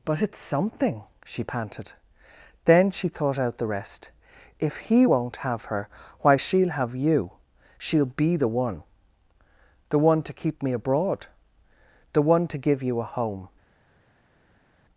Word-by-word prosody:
But 155 Hz, +4 st, -2 dB
it's 210 Hz, -1 st, 0 dB
something!" 215 Hz, -, +1 dB, 0.2 s
she -, -, -7 dB
panted. -, -, -8 dB, 0.7 s
Then 175 Hz, +4 st, +7 dB
she 190 Hz, -1 st, +1 dB
thought 145 Hz, -5 st, -3 dB
out 125 Hz, -3 st, -3 dB
the 115 Hz, -, -2 dB
rest. 105 Hz, 0 st, -5 dB, 0.5 s
"If 155 Hz, +6 st, -5 dB
he 240 Hz, +3 st, +7 dB
won't 125 Hz, -, +1 dB
have 120 Hz, -3 st, -4 dB
her, 105 Hz, -1 st, -6 dB, 0.3 s
why 140 Hz, -1 st, +6 dB
she'll 185 Hz, +6 st, +4 dB
have 130 Hz, -4 st, -4 dB
YOU. 145 Hz, -, +1 dB, 0.5 s
She'll 145 Hz, -5 st, +2 dB
be 155 Hz, +6 st, 0 dB
the 140 Hz, -8 st, +1 dB
one." 115 Hz, -8 st, -3 dB, 1.1 s
"The 150 Hz, -, +3 dB
one 160 Hz, +1 st, +5 dB
to -, -, -4 dB
keep 155 Hz, -3 st, -6 dB
me 130 Hz, -, -1 dB
abroad?" 135 Hz, -, -1 dB, 0.8 s
"The 150 Hz, -, +3 dB
one 170 Hz, +2 st, +3 dB
to 150 Hz, -, -3 dB
give 140 Hz, -1 st, 0 dB
you 125 Hz, -2 st, -2 dB
a 115 Hz, -, -3 dB
home." 105 Hz, -6 st, -6 dB
145 Hz, 150 wpm, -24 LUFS, 120-165 Hz, 1.1 s, Then